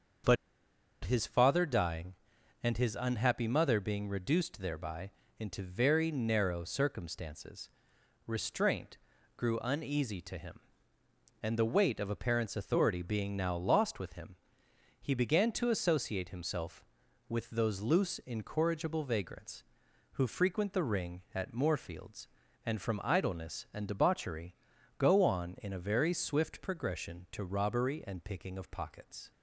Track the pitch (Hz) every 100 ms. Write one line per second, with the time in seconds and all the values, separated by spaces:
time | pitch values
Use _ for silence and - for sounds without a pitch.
0 | _ _ - 123 _ _ _ _ _ _
1 | 92 95 - - 127 156 170 120 87 82
2 | 90 92 _ _ _ _ 120 117 123 107
3 | 123 117 123 - 113 139 156 110 101 104
4 | 104 98 95 170 - - 92 80 82 82
5 | 98 _ _ _ 107 - 92 95 131 160
6 | 160 147 113 110 95 87 85 - 143 -
7 | 82 - 80 73 - - - _ _ _
8 | _ _ - 113 - - 202 104 - -
9 | _ _ _ - 120 113 120 147 131 147
10 | 120 98 - 87 82 - _ _ _ _
11 | _ _ _ _ 110 113 113 165 180 110
12 | 98 101 123 120 113 107 - 123 123 87
13 | 90 107 101 101 92 87 95 160 220 -
14 | 90 - 82 - _ _ _ _ _ _
15 | - 123 117 156 226 - 240 226 - 156
16 | - 98 90 90 - 90 82 - - _
17 | _ _ _ 117 - 113 110 95 107 170
18 | 196 - - 113 - - 165 160 160 156
19 | 139 110 92 - - - _ _ _ _
20 | _ - 127 - 185 196 202 190 139 101
21 | 87 87 - - 92 117 151 151 - 82
22 | 87 - - _ _ _ - 110 - 104
23 | 113 175 131 85 82 - - 107 104 101
24 | 165 185 - 80 87 _ _ _ _ _
25 | 139 196 160 92 87 - 101 95 92 110
26 | 160 175 - 143 160 - - 175 110 85
27 | - 87 90 - 92 98 104 117 127 151
28 | - 92 - 95 95 92 87 - 78 -
29 | - - - _